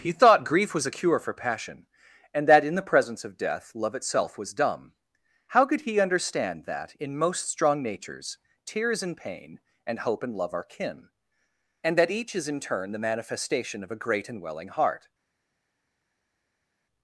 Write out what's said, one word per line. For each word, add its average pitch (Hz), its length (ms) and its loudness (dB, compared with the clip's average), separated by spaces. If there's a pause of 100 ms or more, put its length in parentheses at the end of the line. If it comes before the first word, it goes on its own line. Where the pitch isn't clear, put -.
He 165 100 -2
thought 214 320 8
grief 185 300 0
was 147 140 -2
a 131 40 -4
cure 156 300 2
for 110 140 -4
passion, 107 520 -8 (480)
and 147 140 0
that 151 160 10
in 151 120 -4
the 190 120 -4
presence 117 380 2
of 98 120 -14
death, 82 380 -6
love 107 200 -4
itself 101 420 -2
was 104 160 -10
dumb. 101 400 -4 (540)
How 254 180 4
could 277 160 -2
he 214 180 0
understand 151 640 0
that, 78 320 -8
in 139 220 -8
most 170 320 -2
strong 147 340 0
natures, 90 540 -10 (280)
tears 220 380 -4
and 175 140 -8
pain, 80 420 -14 (260)
and 117 140 -6
hope 110 240 -2
and 123 100 -6
love 90 200 -4
are 87 100 -6
kin, - 460 -10 (760)
and 165 140 2
that 170 140 4
each 226 220 -6
is 156 140 -4
in 143 140 -6
turn 101 320 -6
the 107 60 -6
manifestation 113 840 -4
of 92 80 -12
a 110 60 -8
great 107 320 -2
and 113 120 -10
welling 82 280 -10
heart! 113 400 -2 (1900)